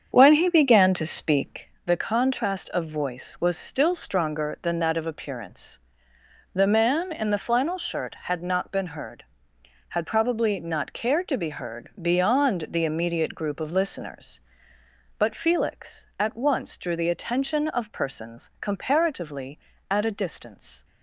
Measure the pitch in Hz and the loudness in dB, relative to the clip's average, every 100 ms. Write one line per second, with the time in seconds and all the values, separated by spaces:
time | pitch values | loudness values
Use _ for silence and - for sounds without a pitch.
0 | _ - 277 302 349 330 277 220 185 180 | _ 8 10 8 6 4 6 6 6 4
1 | 160 - - 143 - - - _ - 170 | 2 2 2 0 0 -12 -20 _ -2 -2
2 | - 226 262 254 208 196 - 185 160 151 | 0 0 0 0 -4 -4 -4 -4 -4 -2
3 | 139 123 - - 175 175 - - 320 359 | -4 -4 -12 -2 -2 0 -4 2 2 0
4 | - 190 156 151 151 151 170 170 160 160 | -2 0 0 -2 -4 -2 -2 0 0 0
5 | 160 156 - 127 95 - - - _ _ | -2 -6 -8 -8 -8 -12 -12 -14 _ _
6 | _ _ _ - _ 185 196 220 226 302 | _ _ _ -20 _ 0 4 4 4 2
7 | 370 - 214 208 - 240 294 370 - 151 | -2 -4 -2 -2 2 0 0 -4 -6 -6
8 | 127 - - 175 175 180 - 196 180 151 | -6 -8 -6 -4 -2 -2 -2 -4 -4 -8
9 | 117 120 - _ _ _ - _ _ 175 | -10 -12 -20 _ _ _ -20 _ _ -6
10 | 165 220 226 226 226 196 165 160 - - | 0 0 2 2 0 0 -2 -2 -4 -4
11 | 240 302 370 240 165 143 127 117 - - | 0 0 0 -2 -2 -6 -8 -10 -14 -6
12 | 170 175 185 262 285 180 - 170 160 160 | 0 2 4 4 2 0 -2 0 0 0
13 | 175 165 156 - 156 143 156 180 202 - | 0 0 -2 -2 -4 -4 -2 0 0 -4
14 | 101 - - - _ _ _ - _ _ | -8 -10 -12 -12 _ _ _ -20 _ _
15 | _ _ 214 214 330 339 180 - - - | _ _ -2 0 0 0 0 -4 -16 -16
16 | - - 214 226 277 196 107 - 180 170 | -18 -4 -4 0 0 0 -4 -6 -4 -2
17 | 165 170 - 254 269 302 302 247 214 - | 0 -2 -2 -2 0 0 0 -2 -6 -4
18 | 262 - - 117 - _ - 202 - 294 | -4 -2 -8 -10 -12 _ -6 -4 0 2
19 | 339 - 156 139 131 147 _ _ _ 208 | 2 -2 -8 -8 -10 -14 _ _ _ 0
20 | 220 202 180 - 117 98 - - _ _ | 0 -2 -4 -4 -8 -14 -12 -12 _ _